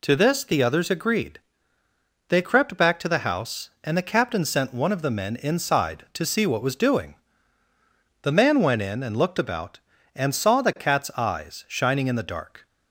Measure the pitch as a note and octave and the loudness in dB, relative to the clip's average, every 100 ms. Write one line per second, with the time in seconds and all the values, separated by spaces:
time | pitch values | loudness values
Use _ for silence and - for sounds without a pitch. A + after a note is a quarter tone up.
0 | - C#3 A3+ C#4 - D#3 A#2+ D3+ E3+ F3 | 2 4 4 2 -2 2 2 2 -2 -2
1 | A3+ A3+ D2+ - _ _ _ _ _ _ | 0 -2 -4 -12 _ _ _ _ _ _
2 | _ _ _ F3+ F3+ F3+ F#3 F3+ E3+ E3+ | _ _ _ 0 4 2 2 2 2 2
3 | E3+ D#3+ A2+ F2+ A2+ - - _ - E3+ | -2 -2 -2 -4 -6 -10 -12 _ -4 -4
4 | F3+ A3 B3 G#3+ D3+ C#3+ C3 A#2+ D#3+ G3 | 0 0 0 -2 0 -2 -2 -2 -2 -2
5 | D3+ G#2+ F#2+ A#2 C#3+ E3+ - C#3+ E2 D#2+ | -2 -4 -4 -4 -4 -4 0 0 0 -6
6 | - - E3 - G#3 A#2 C3 - B3+ A#3 | -16 -8 -4 0 0 0 -2 0 2 0
7 | D2+ - _ _ _ _ _ _ _ _ | -4 -20 _ _ _ _ _ _ _ _
8 | _ _ C#3+ D#3+ C4+ D4 D#3+ A#2 G2 A2 | _ _ 0 4 4 4 4 2 0 -4
9 | B2+ G#2+ F3 F3+ A#2 E2 E2+ - _ _ | -4 0 0 0 -4 -6 -8 -16 _ _
10 | _ - C#3 - G#3+ B3+ B3 - D3+ C#3 | _ -4 -4 0 2 2 2 -2 0 0
11 | - - A2+ E2 D2+ - - - B2+ C#3 | -2 -4 -4 -4 -10 -18 -12 -2 -2 0
12 | C3 A#2+ G2 E2+ - - _ _ _ | -2 -4 -6 -10 -12 -20 _ _ _